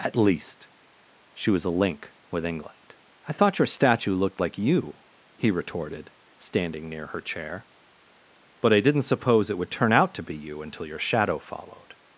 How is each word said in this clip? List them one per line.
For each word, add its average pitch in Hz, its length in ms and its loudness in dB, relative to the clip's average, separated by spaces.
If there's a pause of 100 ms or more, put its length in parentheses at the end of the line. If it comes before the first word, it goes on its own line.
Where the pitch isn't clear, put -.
At - 120 -4
least 101 520 2 (640)
she - 200 -2
was 87 120 2
a 92 60 -2
link 87 440 0 (180)
with 85 120 -2
England. - 520 -8 (320)
"I 151 60 -6
thought 202 260 2
your 143 80 4
statue 113 480 2
looked 92 260 -2
like 85 180 -2
you," 107 460 -2 (320)
he 113 160 0
retorted, 78 600 -6 (240)
standing 80 500 -4
near 78 200 -10
her 87 120 -10
chair, 82 480 -10 (960)
"but 113 100 4
I 107 80 8
didn't 143 220 4
suppose 113 480 2
it 98 80 -2
would 90 140 -4
turn 113 200 2
out 156 240 4
to - 80 -8
be 78 140 -10
you 76 240 -10
until 78 240 -10
your 78 140 -10
shadow 101 380 0
followed." - 580 -16 (240)